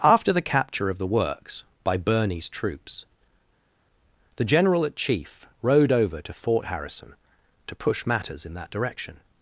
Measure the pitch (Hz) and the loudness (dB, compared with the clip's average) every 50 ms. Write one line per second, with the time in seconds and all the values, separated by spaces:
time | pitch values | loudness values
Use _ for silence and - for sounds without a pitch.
0 | - 160 220 220 - 208 180 180 - - - 139 135 - - - 101 95 92 92 | 8 6 6 6 4 0 0 0 -2 0 0 0 0 0 -6 -4 -2 -2 -2 -2
1 | 95 92 104 113 92 73 73 - _ - - - - _ _ _ _ 92 92 90 | -2 0 2 2 2 0 -4 -8 _ -16 -16 -16 -16 _ _ _ _ -2 -2 0
2 | 85 110 113 113 110 101 90 82 - - - - - 101 76 - _ - - - | 0 0 2 2 2 0 -2 -4 -8 -10 -8 -6 -6 -6 -6 -6 _ -12 -12 -12
3 | - _ _ _ _ _ _ _ _ _ _ _ _ _ _ _ _ _ _ _ | -12 _ _ _ _ _ _ _ _ _ _ _ _ _ _ _ _ _ _ _
4 | _ _ _ _ _ _ _ - 123 104 143 160 185 190 180 170 156 147 - - | _ _ _ _ _ _ _ -4 0 4 4 4 6 4 4 2 0 -2 -4 -4
5 | - - 120 85 71 - - - - - _ _ - 120 139 151 147 131 131 120 | -2 -2 -2 -2 -2 -12 -20 -20 -20 -20 _ _ 0 4 6 6 6 6 4 4
6 | 110 92 78 76 - - - - - 120 113 113 - - 92 80 73 73 - - | 2 0 -2 -8 -10 -12 -14 -6 -2 0 0 0 0 -4 -8 -8 -8 -8 -10 -12
7 | - 58 - _ _ _ _ _ _ _ _ _ _ - - _ - - - - | -12 -16 -20 _ _ _ _ _ _ _ _ _ _ -16 -14 _ -2 -2 -2 0
8 | - 120 120 110 - - 80 76 - 82 82 87 82 - - 101 120 123 - - | -2 -2 -2 -2 -2 -6 -12 -12 -10 -12 -12 -12 -12 -8 -6 -6 -6 -6 -6 -10
9 | - - 80 80 _ _ _ _ | -14 -14 -16 -20 _ _ _ _